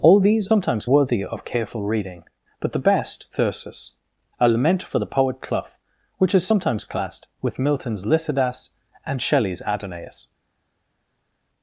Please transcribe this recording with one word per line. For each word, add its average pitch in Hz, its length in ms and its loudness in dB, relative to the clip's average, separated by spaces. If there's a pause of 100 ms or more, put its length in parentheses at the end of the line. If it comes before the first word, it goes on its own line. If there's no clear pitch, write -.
All 185 180 8
these 208 280 2
sometimes 165 380 0
worthy 127 380 4
of - 220 -8
careful 110 400 -4
reading, 95 400 -4 (380)
but 113 100 -4
the - 60 -4
best 156 520 0
"Thyrsis," - 600 -2 (480)
a 123 80 6
lament 135 340 2
for - 180 -2
the 101 60 -2
poet 131 360 -2
Clough, - 260 -4 (500)
which 190 160 2
is 180 140 2
sometimes 151 380 0
classed - 440 -8 (140)
with 123 160 -4
Milton's 127 480 -2
Lycidas 131 640 0 (340)
and 139 160 -4
Shelley's 104 440 0
Adonais. 92 640 -6 (1300)